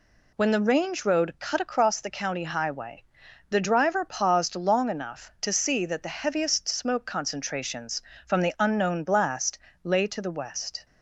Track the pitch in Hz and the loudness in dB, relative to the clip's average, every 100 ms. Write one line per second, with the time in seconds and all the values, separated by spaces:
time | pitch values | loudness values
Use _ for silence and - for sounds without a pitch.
0 | _ _ _ - 214 214 208 269 381 359 | _ _ _ 0 2 4 4 4 2 -2
1 | 208 175 170 - - 311 359 - 220 - | 2 4 2 -2 -4 -4 -2 2 2 2
2 | 202 - 196 180 165 165 156 139 117 - | -8 -6 -4 -4 -4 -2 -2 -4 -10 -14
3 | _ _ - - _ 202 190 226 302 370 | _ _ -20 -20 _ 0 4 4 4 0
4 | 370 - 196 180 170 180 180 226 254 160 | -4 0 4 4 2 -2 2 2 2 -2
5 | 120 127 - _ - 196 - 262 175 165 | -6 -10 -18 _ -4 -2 0 0 -2 -4
6 | 165 - 294 302 311 - - - 247 247 | -6 -4 -2 -2 -2 -2 -2 -4 -2 -2
7 | - 180 147 143 - 139 131 123 117 - | -2 -4 -4 -6 -6 -6 -6 -8 -8 -10
8 | - - - 185 175 - 214 214 180 175 | -12 -20 0 2 2 2 0 2 2 0
9 | 160 202 165 131 - - - _ 175 185 | 2 2 2 -2 -6 -8 -20 _ 0 2
10 | 208 - 190 160 123 - - - - _ | 2 -2 -6 -6 -6 -8 -8 -12 -14 _